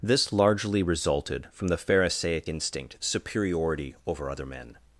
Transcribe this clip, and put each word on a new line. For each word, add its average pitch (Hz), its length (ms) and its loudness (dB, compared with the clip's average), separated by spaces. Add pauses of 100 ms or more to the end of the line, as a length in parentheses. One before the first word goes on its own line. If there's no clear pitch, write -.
This 120 300 2
largely 101 480 4
resulted 76 720 0
from - 140 -4
the 87 100 2
Pharisaic 87 720 0
instinct 78 520 -6
superiority 80 960 -2 (100)
over 71 240 -4
other 69 140 -8
men. 64 320 -14 (240)